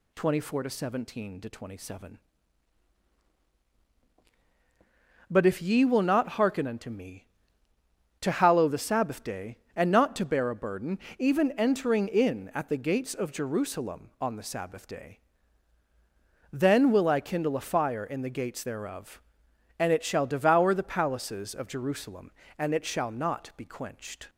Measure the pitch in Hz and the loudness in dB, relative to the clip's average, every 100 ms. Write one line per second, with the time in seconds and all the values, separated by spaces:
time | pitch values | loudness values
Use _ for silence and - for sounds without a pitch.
0 | _ - 165 151 - 143 131 - 135 127 | _ -4 0 0 -2 -6 -6 -6 -6 -6
1 | 117 - 104 92 107 - 98 98 - 95 | -8 -10 -10 -10 -12 -12 -14 -14 -12 -12
2 | 95 92 _ _ _ _ _ _ _ _ | -14 -18 _ _ _ _ _ _ _ _
3 | _ _ _ _ _ _ _ _ _ _ | _ _ _ _ _ _ _ _ _ _
4 | _ _ _ _ _ _ _ _ _ _ | _ _ _ _ _ _ _ _ _ _
5 | _ _ _ 185 180 185 175 233 262 240 | _ _ _ 6 6 4 2 4 6 4
6 | 180 208 240 - 202 175 135 117 - 104 | 4 2 2 2 2 2 -4 -6 -10 -12
7 | 92 92 _ _ _ _ _ _ _ _ | -14 -18 _ _ _ _ _ _ _ _
8 | _ _ 190 - 175 170 156 139 - 214 | _ _ -4 4 6 8 4 2 -2 0
9 | 180 131 - 95 104 123 _ - 175 202 | 0 -4 -8 -8 -10 -14 _ -2 4 4
10 | 285 - 160 143 123 110 110 98 131 190 | 4 -2 -2 0 0 -4 -6 -6 -6 -8
11 | - - 254 285 285 - 233 269 247 220 | -10 -2 0 2 2 2 0 2 0 0
12 | 196 196 247 113 95 143 - 143 131 214 | 2 2 2 0 -6 -8 -4 -2 0 -2
13 | 254 - 175 - 139 175 277 - 113 85 | -2 -6 -6 -4 -2 0 -2 -4 -6 -8
14 | 104 _ 131 107 - 117 90 - - 90 | -14 _ -6 -6 -10 -10 -10 -14 -14 -14
15 | - - _ _ _ _ _ _ _ _ | -14 -20 _ _ _ _ _ _ _ _
16 | _ _ _ _ _ 143 185 220 277 214 | _ _ _ _ _ 2 4 6 6 6
17 | 165 143 - 175 156 135 - 175 147 113 | 4 2 0 -2 -2 -2 0 0 0 -2
18 | 104 135 131 131 123 - 127 110 101 92 | -6 -6 -6 -4 -6 -6 -8 -8 -8 -12
19 | - - _ _ _ _ _ - 170 160 | -16 -20 _ _ _ _ _ -2 2 2
20 | - 165 135 139 151 170 185 190 185 - | 2 0 0 2 4 6 6 2 -2 -2
21 | 156 127 - 101 101 - 117 135 131 143 | -2 -2 -6 -8 -10 -10 -8 -6 -4 -6
22 | - 92 90 _ - - 151 156 - 160 | -10 -16 -18 _ -20 -6 -2 -2 -2 -4
23 | 120 113 165 139 - - 117 - 117 - | -4 -4 -4 -4 -10 -18 -16 -12 -12 -12
24 | - - - | -18 -16 -18